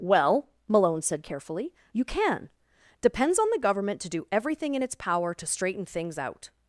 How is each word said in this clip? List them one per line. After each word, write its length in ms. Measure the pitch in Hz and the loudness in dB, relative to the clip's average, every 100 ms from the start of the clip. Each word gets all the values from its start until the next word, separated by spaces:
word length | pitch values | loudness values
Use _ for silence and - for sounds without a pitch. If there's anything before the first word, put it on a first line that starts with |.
"Well," 460 | 175 185 143 247 - _ - | 4 4 6 2 0 _ 2
Malone 360 | 214 180 160 | 4 4 2
said 180 | - 156 | -2 -4
carefully, 520 | - 139 - 165 302 _ _ | -6 -10 -8 -8 -8 _ _
"you 100 | 220 | -4
can 460 | 254 359 415 180 - _ _ _ _ _ | -2 0 0 0 -6 _ _ _ _ _
depends 360 | 240 - 285 370 | 0 2 2 4
on 100 | 427 | 2
the 80 | 453 | 2
government 420 | 214 196 202 202 | 0 0 -2 -4
to 80 | 175 | -6
do 160 | 165 - | -6 -2
everything 420 | 208 254 311 302 | -2 0 -4 -4
in 100 | 277 | -4
its 140 | 254 - | -4 -6
power 380 | 185 175 175 | -2 -2 -2
to 120 | 170 160 | -6 -6
straighten 380 | - 185 190 | -2 -2 -2
things 340 | 180 175 170 151 | -6 -6 -6 -6
out." 320 | 131 - - _ | -8 -8 -20 _